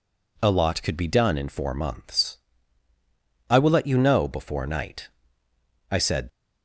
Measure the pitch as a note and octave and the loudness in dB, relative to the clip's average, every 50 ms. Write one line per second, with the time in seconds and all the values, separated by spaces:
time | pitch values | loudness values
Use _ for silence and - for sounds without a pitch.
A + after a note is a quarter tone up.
0 | _ _ _ _ _ _ _ _ - G#2 F#2+ F2+ E2 D#2+ E2+ - - - D#2+ D#2+ | _ _ _ _ _ _ _ _ 2 2 4 4 2 2 0 -2 -6 -6 -4 -4
1 | F2 D#2+ - A#2+ A#2 G#2+ D#2+ C#2+ C#2 C#2+ - - C#2+ C2+ C2 C#2 D#2+ C#2+ A#1+ B1 | -4 2 2 2 2 4 0 -2 -4 -6 -6 -6 -6 -4 -4 -4 -6 -6 -6 -10
2 | _ - - - - - - _ _ _ _ _ _ _ _ _ _ _ _ _ | _ -6 -2 -2 -2 -2 -6 _ _ _ _ _ _ _ _ _ _ _ _ _
3 | _ _ _ _ _ _ _ _ _ _ A#2 C3 C#3+ D#3 D#3+ D3+ - C#3 C3 B2+ | _ _ _ _ _ _ _ _ _ _ 4 4 4 4 2 2 0 0 0 2
4 | C3 C#3 C3+ G2+ D2 C#2 C2 D2 - - D2+ C#2 C2 C#2+ D2+ D2+ - - - - | 4 4 4 2 0 -2 -6 -10 -8 -6 -6 -6 -4 -4 -6 -6 -6 -8 -12 -16
5 | - - _ _ _ _ _ _ _ _ _ _ _ _ _ _ _ _ G2 F2+ | -18 -18 _ _ _ _ _ _ _ _ _ _ _ _ _ _ _ _ -4 -2
6 | - - E2 C#2 B1 B1+ _ _ _ _ _ _ | -2 -2 -4 -4 -6 -8 _ _ _ _ _ _